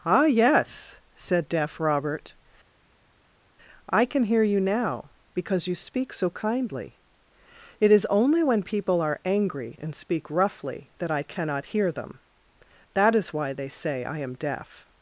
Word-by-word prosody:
"Ah, 190 Hz, -, +5 dB
yes," 245 Hz, -5 st, +3 dB, 0.2 s
said 175 Hz, -5 st, -1 dB
deaf 155 Hz, -1 st, -2 dB
Robert; 150 Hz, -1 st, -1 dB, 1.5 s
"I -, -, +5 dB
can 260 Hz, +1 st, +1 dB
hear 225 Hz, 0 st, +3 dB
you 205 Hz, -2 st, +3 dB
now, 195 Hz, -5 st, -1 dB, 0.2 s
because 180 Hz, 0 st, -2 dB
you 180 Hz, -, -2 dB
speak 260 Hz, +7 st, -5 dB
so 185 Hz, -, 0 dB
kindly. 225 Hz, +7 st, -4 dB, 0.8 s
It 210 Hz, 0 st, +6 dB
is 210 Hz, -1 st, +8 dB
only 270 Hz, +12 st, +4 dB
when 235 Hz, -, +2 dB
people 185 Hz, -3 st, 0 dB
are 155 Hz, -2 st, -1 dB
angry 185 Hz, -, -1 dB
and 155 Hz, 0 st, -7 dB
speak 165 Hz, +1 st, -4 dB
roughly 150 Hz, -5 st, -2 dB
that 170 Hz, -3 st, -3 dB
I 145 Hz, -2 st, 0 dB
cannot 145 Hz, -4 st, -4 dB
hear 205 Hz, -5 st, 0 dB
them. 145 Hz, -, -10 dB, 0.8 s
That 210 Hz, +3 st, +5 dB
is 215 Hz, -7 st, +1 dB
why 150 Hz, -3 st, -3 dB
they 135 Hz, 0 st, -7 dB
say 140 Hz, -2 st, -4 dB
I 155 Hz, +5 st, -6 dB
am 135 Hz, -3 st, -6 dB
deaf." -, -, -7 dB
180 Hz, 150 wpm, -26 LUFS, 150-215 Hz, 1.5 s, is